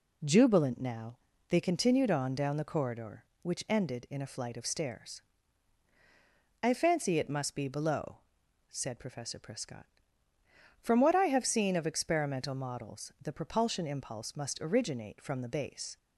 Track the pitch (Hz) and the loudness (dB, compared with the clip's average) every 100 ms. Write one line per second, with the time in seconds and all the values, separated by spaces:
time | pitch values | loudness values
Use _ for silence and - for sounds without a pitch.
0 | _ _ 151 180 262 196 139 120 131 113 | _ _ 4 8 8 8 4 0 -4 -6
1 | 113 123 _ _ _ 175 - 175 240 254 | -10 -14 _ _ _ 0 2 2 4 4
2 | 254 156 131 131 143 151 147 160 131 117 | 4 2 2 0 0 0 -2 -2 -2 -4
3 | 110 - _ _ 175 170 - 220 165 123 | -10 -14 _ _ -6 -4 0 0 0 -4
4 | - 139 139 - 120 117 - - 143 104 | -6 -8 -6 -6 -6 -6 -6 -4 -4 -6
5 | - - _ _ _ _ _ _ _ _ | -14 -18 _ _ _ _ _ _ _ _
6 | _ _ _ _ _ _ 240 247 330 339 | _ _ _ _ _ _ 0 4 4 4
7 | - 160 - 147 143 - 135 143 156 135 | 2 0 0 -2 -2 -4 -6 -2 0 0
8 | - - _ _ _ _ _ - 139 120 | -4 -14 _ _ _ _ _ -8 -6 -6
9 | 127 - 117 - - 107 - - - _ | -12 -12 -12 -12 -14 -12 -12 -14 -20 _
10 | _ _ _ _ _ _ - _ - 233 | _ _ _ _ _ _ -20 _ 2 6
11 | 285 370 381 262 - 233 202 180 156 - | 6 6 4 2 2 2 2 2 0 -4
12 | - 160 143 135 139 135 131 123 107 107 | 0 0 0 -2 -4 -6 -6 -8 -10 -14
13 | - _ - - 160 220 226 - 160 139 | -16 _ -12 -8 -2 0 0 0 -4 -6
14 | - 110 - 147 139 - 156 226 233 123 | -8 -10 -10 -8 -6 -6 0 0 0 -6
15 | 107 - - 131 120 147 123 - - - | -10 -14 -6 -6 -4 -4 -6 -10 -14 -14
16 | _ | _